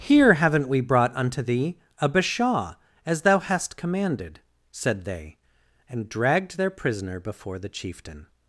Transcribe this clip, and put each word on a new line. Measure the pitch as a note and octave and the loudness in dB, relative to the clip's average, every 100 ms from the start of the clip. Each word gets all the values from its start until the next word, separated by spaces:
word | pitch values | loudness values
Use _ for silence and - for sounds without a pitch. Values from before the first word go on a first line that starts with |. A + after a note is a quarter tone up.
"Here | - D4 C4 | 6 8 8
haven't | D#3 E3 D3+ C3 | 6 4 2 2
we | C3+ | -2
brought | B2 B2+ B2 | 2 2 2
unto | B2+ B2+ C3+ | 0 -4 -2
thee | A#2 A#2+ D3+ F3 _ _ | -2 0 -2 -6 _ _
a | C#3+ | 0
Bashaw, | F#3 F3+ - A#3+ F#3+ E2+ - _ _ | 0 0 -2 0 0 -4 -14 _ _
as | - E3 | -6 0
thou | G3 G3 | 4 2
hast | - F3+ - - | 2 -4 -4 -8
commanded," | F3 F#3 G3 B2 E2+ D2+ _ _ _ | -4 -2 -2 -4 -8 -16 _ _ _
said | - C3 G2+ | -6 -4 -4
they, | F2+ F2 D#2 _ _ _ _ _ _ | -6 -10 -12 _ _ _ _ _ _
and | B2 G#2+ | -10 -8
dragged | G#2+ B2 E3+ F#3+ - | -2 2 2 -2 -4
their | F#3+ | -4
prisoner | F#3+ C3+ G#2 F#2+ F#2 | -2 -4 -4 -6 -8
before | G2 - G2+ F#2 | -10 -12 -10 -10
the | G2 | -10
chieftain. | - F#2+ - - D2 D#2 _ | -10 -12 -12 -16 -20 -20 _